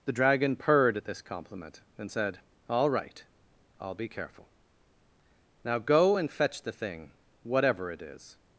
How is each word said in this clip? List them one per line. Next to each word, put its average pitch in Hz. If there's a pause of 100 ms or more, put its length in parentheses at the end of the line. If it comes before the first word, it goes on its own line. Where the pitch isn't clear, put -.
The 135
dragon 131
purred 131
at 104
this -
compliment 87 (160)
and 104
said: 101 (280)
"All 127
right, - (560)
I'll 95
be 107
careful. - (1120)
Now 120
go 165
and 165
fetch -
the 113
thing, 82 (300)
whatever 117
it 80
is." 71 (220)